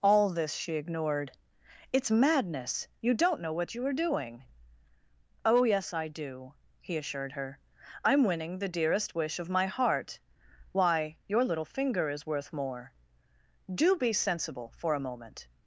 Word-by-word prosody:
All 205 0 +7
this 165 -3 -1
she 160 -2 -3
ignored. 150 -3 -2 0.6
"It's 265 -3 +3
madness. 220 - +2
You 245 +2 +3
don't 340 +7 +3
know 160 -2 -4
what 175 +6 -3
you 245 +2 -3
are 280 - 0
doing" 140 - -2 1.0
"Oh, 240 +3 +7
yes, 200 -6 +2
I 160 -1 -2
do," 140 -3 -10 0.2
he 170 - -5
assured 140 -2 -4
her. 135 -1 -7 0.5
"I'm 280 0 +7
winning 175 -3 -1
the 195 -1 -2
dearest 175 +4 0
wish 160 0 -1
of 175 0 -6
my 185 0 +3
heart. 245 +7 0 0.5
Why, 165 -4 +2
your 220 +5 +3
little 160 -10 -1
finger 255 - -1
is 145 +2 -7
worth 150 +1 -3
more" 130 -4 -5 0.8
"Do 360 - +5
be 240 -7 +1
sensible 130 - -1
for 165 -2 0
a 140 -2 -2
moment." 120 - -10
165 Hz, 155 wpm, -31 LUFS, 145-220 Hz, 1.0 s, All